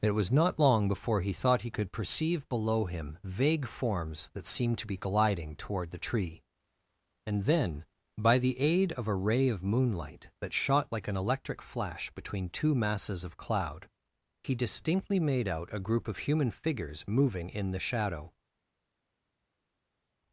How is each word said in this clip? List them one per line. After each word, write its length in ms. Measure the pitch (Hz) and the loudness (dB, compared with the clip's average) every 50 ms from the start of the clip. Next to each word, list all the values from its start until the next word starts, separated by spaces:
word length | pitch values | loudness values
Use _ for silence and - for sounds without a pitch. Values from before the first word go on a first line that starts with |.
It 140 | - 107 101 | 2 2 2
was 160 | 107 98 90 | 2 2 4
not 260 | 123 147 165 180 175 | 4 4 4 2 4
long 300 | - 156 139 120 107 104 | 4 6 6 6 6 4
before 340 | 98 98 - - - 110 98 | 2 0 0 0 0 0 2
he 100 | 90 101 | 2 0
thought 300 | 92 - - 131 127 113 | -2 0 2 2 2 2
he 80 | - 117 | 0 -4
could 220 | - - 107 92 | -2 -2 -4 -4
perceive 580 | - - 95 - - - 160 160 175 156 139 _ | -4 -6 -2 0 0 0 0 0 -2 -2 -4 _
below 360 | 123 113 110 110 110 113 107 | -4 -2 0 2 2 2 0
him 340 | 90 87 85 78 73 78 - - | 0 -2 -4 -6 -6 -8 -8 -10
vague 440 | 95 92 98 131 151 165 156 139 | -8 -2 0 2 2 2 0 -2
forms 640 | 113 - - 135 117 101 87 82 80 78 - - - _ | -6 -6 -2 -2 0 0 0 -2 -4 -6 -8 -10 -10 _
that 140 | - - | -8 -4
seemed 320 | - - - 123 120 117 - | -2 0 2 2 2 0 -2
to 80 | - | -2
be 100 | 104 98 | -6 -6
gliding 580 | 92 - 98 95 107 107 107 101 85 80 76 76 | -4 -2 0 2 4 4 4 2 0 -4 -8 -10
toward 360 | - - - 104 92 87 82 | -10 -6 -4 -4 -4 -4 -4
the 140 | 85 85 - | -6 -8 -4
tree, 360 | - - 113 95 82 82 - _ _ _ _ _ _ _ _ _ _ _ _ _ _ _ _ _ | -2 0 0 0 -2 -6 -12 _ _ _ _ _ _ _ _ _ _ _ _ _ _ _ _ _
and 200 | 110 104 104 98 | -2 -2 0 2
then, 420 | 120 160 170 123 87 76 73 - _ _ _ _ _ _ | 2 2 2 2 0 -2 -6 -10 _ _ _ _ _ _
by 220 | - 107 113 120 131 | 2 4 4 4 6
the 200 | 123 127 123 - | 4 2 2 2
aid 340 | 135 156 170 185 196 175 - | 2 2 4 2 2 0 0
of 140 | - 107 | -2 0
a 60 | 107 101 | 0 0
ray 340 | 95 95 104 113 131 135 | 2 2 2 4 4 4
of 160 | 131 113 87 90 | 2 2 0 0
moonlight 680 | 98 107 123 131 120 104 85 76 71 85 - - - _ _ | 2 4 4 4 4 2 0 -4 -6 -10 -16 -20 -20 _ _
that 140 | - 90 - | -8 -4 -2
shot 340 | - - - 135 143 143 - | -2 0 2 2 2 2 0
like 160 | 113 107 98 | -6 -4 -2
an 100 | - 101 | -2 -2
electric 440 | 95 95 107 131 - _ - - - | 0 0 0 -2 -2 _ -8 -8 -8
flash 480 | - - - 123 104 90 80 - - - - | -10 -8 -4 -4 -4 -4 -4 -8 -10 -8 -10
between 340 | - - - - 98 92 87 | -12 -8 -6 -4 -4 -4 -4
two 240 | - - - 156 147 | -2 0 2 2 2
masses 500 | 127 110 104 107 104 - - 101 90 92 | 2 2 0 0 -2 -2 -4 -4 -4 -4
of 140 | 85 - | -8 -8
cloud, 520 | - - - 110 101 87 78 76 - - - _ _ _ _ _ _ _ _ _ _ - | -12 -4 -2 0 0 0 -2 -6 -10 -16 -20 _ _ _ _ _ _ _ _ _ _ -4
he 120 | - 131 | -4 -2
distinctly 640 | 117 127 - - - - 156 170 190 - _ 202 190 | -2 0 0 -2 -2 0 0 0 0 0 _ 0 2
made 280 | 160 147 135 127 113 | 2 2 2 2 0
out 240 | 98 82 80 85 - | 0 -2 -4 -4 -6
a 80 | - 104 | -6 -6
group 280 | 95 101 113 117 - | 0 0 0 0 0
of 180 | - 101 - - | -2 -6 -4 -2
human 240 | - 151 160 143 117 | 0 2 2 2 0
figures 560 | - - - 160 147 104 85 71 76 76 - | -2 -2 -4 -4 -2 -2 -6 -8 -8 -8 -6
moving 420 | - 104 131 143 127 98 90 85 - | 0 2 2 2 2 2 -2 -6 -4
in 200 | - 107 98 95 | -4 -4 -2 -2
the 100 | 92 90 | -2 -2
shadow. 540 | - - - 113 107 101 87 76 78 82 _ _ _ _ _ _ _ _ _ _ _ _ _ _ _ _ _ _ _ _ _ _ _ _ _ _ _ _ _ _ _ _ _ _ _ _ _ _ _ _ | -2 -2 -2 0 0 -2 -2 -6 -8 -12 _ _ _ _ _ _ _ _ _ _ _ _ _ _ _ _ _ _ _ _ _ _ _ _ _ _ _ _ _ _ _ _ _ _ _ _ _ _ _ _